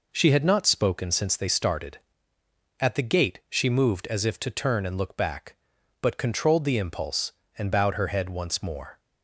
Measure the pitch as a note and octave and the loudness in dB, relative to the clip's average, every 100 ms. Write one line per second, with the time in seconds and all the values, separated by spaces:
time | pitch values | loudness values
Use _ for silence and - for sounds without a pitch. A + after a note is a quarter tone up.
0 | _ - D#3+ C#3+ D#3 G#3 - - G2+ F#2 | _ 2 4 6 4 2 2 2 2 0
1 | F2+ - G2 - F#2+ - G2 D#2 D2 - | -4 -2 -2 -2 -2 0 0 -2 -6 -16
2 | _ _ _ _ _ _ _ _ C3 - | _ _ _ _ _ _ _ _ -2 -2
3 | A#2+ F3+ A2 - _ - C3 B2 C3 F#2 | 0 2 2 -2 _ -2 0 4 2 0
4 | - G#2+ A2 - B2 - C#3 A2+ F#2+ F#2 | -2 -2 -2 -2 -6 -4 -2 -2 -2 -2
5 | F#2+ - F2+ C#2+ - _ _ _ _ _ | -4 -2 -4 -4 -14 _ _ _ _ _
6 | A#2+ - B2 - D#3 E3 C#3+ A#2+ F2+ - | -2 0 -2 2 2 2 2 0 -2 -4
7 | D2 - - _ _ - G2 G2+ G2+ G2 | -4 -4 -6 _ _ -6 0 2 2 2
8 | F#2 G2 F#2 F2+ F2 - F2+ D2 C2 - | -2 0 -2 -6 -4 -4 -4 -6 -10 -18
9 | _ _ | _ _